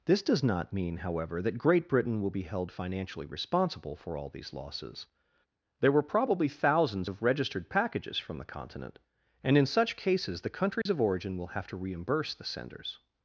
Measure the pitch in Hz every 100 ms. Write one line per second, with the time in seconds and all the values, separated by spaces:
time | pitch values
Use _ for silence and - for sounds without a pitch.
0 | - 202 - 196 127 90 - 98 87 82
1 | 90 82 82 85 101 113 147 175 165 131
2 | 117 110 98 98 82 95 90 - 90 95
3 | 92 82 73 76 - 175 185 - - 71
4 | - 76 71 69 67 67 69 - 57 -
5 | - _ _ _ _ _ _ _ 135 143
6 | 143 214 233 185 147 - 147 160 147 98
7 | 92 92 117 139 131 98 90 196 226 101
8 | - - - 76 - 76 65 - 64 -
9 | _ _ _ _ 131 143 135 - 226 -
10 | 196 185 - 87 107 - 196 226 208 165
11 | 107 92 98 92 87 101 - 95 95 85
12 | 87 151 - - - - 62 - - -
13 | _ _